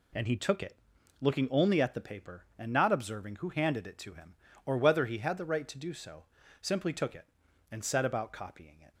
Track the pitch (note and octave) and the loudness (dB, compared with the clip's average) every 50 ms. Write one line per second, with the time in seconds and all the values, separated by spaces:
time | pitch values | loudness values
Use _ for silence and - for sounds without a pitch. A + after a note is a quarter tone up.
0 | _ _ - G#2+ A#2 A2 B2 G#2 - - G3+ - F#2+ F2+ - _ _ _ _ _ | _ _ -6 -4 0 0 0 0 2 0 0 0 -2 -10 -10 _ _ _ _ _
1 | _ _ _ _ C3 C#3 C#3 C#3+ C3+ B2 C3 C#3 E3+ G3+ G3 D#3 C3 B2 - A#2+ | _ _ _ _ 2 2 4 4 0 2 4 4 6 6 6 4 4 2 0 -8
2 | - - G#2 G2 - - F2 F2+ - _ _ - A2 A2+ A#2+ C3+ F3 A3 G#3 D3 | -8 -8 -14 -14 -12 -14 -16 -16 -20 _ _ -10 -8 0 2 2 4 4 2 0
3 | G#2+ G2+ A2 G#2+ G2 G#2 G#2 - E3+ F3+ - D3+ D3+ D#3+ C#3+ A2+ F2 G2 F2+ - | 0 -6 -8 -8 -8 -10 -8 -6 -8 -4 -2 0 0 2 0 -2 -6 -10 -14 -14
4 | - G2+ F2 D#2+ D#2+ E2+ - _ _ - - - _ - C3+ B2 B2+ D3+ D#3+ D#3 | -16 -14 -14 -14 -18 -18 -20 _ _ -20 -20 -12 _ -2 0 6 6 6 6 6
5 | C3 A2 A#2 G#2+ A2 D3+ F#3 F#3 F3+ D#3 D#3+ D#3 C#3+ - - C3+ D3+ F3 D#3 - | 2 0 -2 -4 -2 -4 -4 -4 -2 -2 -2 -4 -4 -8 -12 -8 -8 -8 -8 -10
6 | - F#2+ D#2+ D#2 D#2+ _ _ _ - - - _ - - G3 G3 - B2 - - | -12 -14 -16 -16 -18 _ _ _ -20 -20 -20 _ -4 -2 -2 0 0 -4 -2 -2
7 | - - - E2 - _ _ _ _ _ _ _ _ _ A2 A2 G#2 - - C3 | -4 -4 -4 -12 -20 _ _ _ _ _ _ _ _ _ -10 -8 -4 0 2 2
8 | C3 B2+ A#2 A2+ A2 A2 - - G2 F2+ - - E2+ D2+ D2 D#2 D#2+ - _ _ | 2 2 0 0 -4 -4 -8 -10 -10 -10 -12 -18 -20 -20 -20 -20 -20 -20 _ _